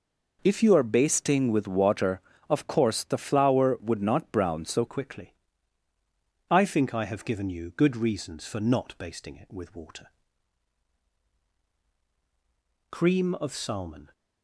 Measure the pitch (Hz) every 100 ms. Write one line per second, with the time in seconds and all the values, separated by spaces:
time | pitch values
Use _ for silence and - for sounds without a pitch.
0 | _ _ _ _ 185 202 220 170 117 117
1 | 151 - - 143 127 107 101 95 98 104
2 | 95 92 _ _ _ 151 - - 120 107
3 | - 127 - 143 139 131 131 127 107 110
4 | 101 139 - 110 90 80 82 - 117 -
5 | 131 - 90 _ _ _ _ _ _ _
6 | _ _ _ _ _ 175 202 160 131 117
7 | 104 104 - 104 101 85 85 - 147 117
8 | 113 101 - 78 - 113 110 123 - -
9 | 87 - 78 71 87 92 85 87 78 -
10 | - _ _ _ _ _ _ _ _ _
11 | _ _ _ _ _ _ _ _ _ _
12 | _ _ _ _ _ _ _ _ _ -
13 | 170 185 180 180 143 - - 101 87 76
14 | 73 _ _ _